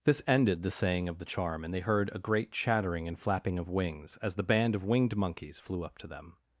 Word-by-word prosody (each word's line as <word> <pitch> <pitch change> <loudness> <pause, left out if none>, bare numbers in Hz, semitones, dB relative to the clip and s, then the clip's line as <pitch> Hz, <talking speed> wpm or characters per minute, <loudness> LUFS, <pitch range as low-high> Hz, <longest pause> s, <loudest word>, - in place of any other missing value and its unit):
This 150 -1 +4
ended 120 -10 +4
the 95 - -1
saying 90 -3 +1
of 85 -1 -6
the 85 - -9
charm, 85 -4 -3
and 80 - -7
they 90 - -2
heard 100 +1 +2
a - - -7
great 110 +3 0
chattering 95 -8 0
and 85 +1 -7
flapping 95 -2 -1
of 85 +1 -6
wings, 85 -5 -3
as 105 -4 -3
the 100 - -2
band 110 +4 +4
of 100 -2 -2
Winged 120 +2 +3
Monkeys 85 -7 -4
flew 90 -2 -6
up 80 - -12
to - - -12
them. - - -15
95 Hz, 245 wpm, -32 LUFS, 85-110 Hz, -, This